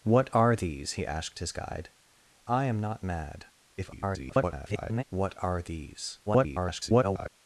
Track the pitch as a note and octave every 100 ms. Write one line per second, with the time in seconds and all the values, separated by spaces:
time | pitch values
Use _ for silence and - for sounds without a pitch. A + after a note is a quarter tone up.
0 | A2 A#2+ C3 A#2 A#2 A#2 F2+ C#2 D2 -
1 | - D#2+ - - E2 - - - - _
2 | _ _ _ _ - B2 C3+ G#2+ G#2+ A2
3 | F#2 E2+ D2 - - _ _ - F#2 -
4 | G2 F2+ C2 C3 F2+ D2 - G#2 - A2+
5 | - F#2 G2 - F#2 F2+ E2+ E2 C#2+ -
6 | - - G#2 A2+ C3+ F2 F2+ - - A2+
7 | G2 F#2+ - _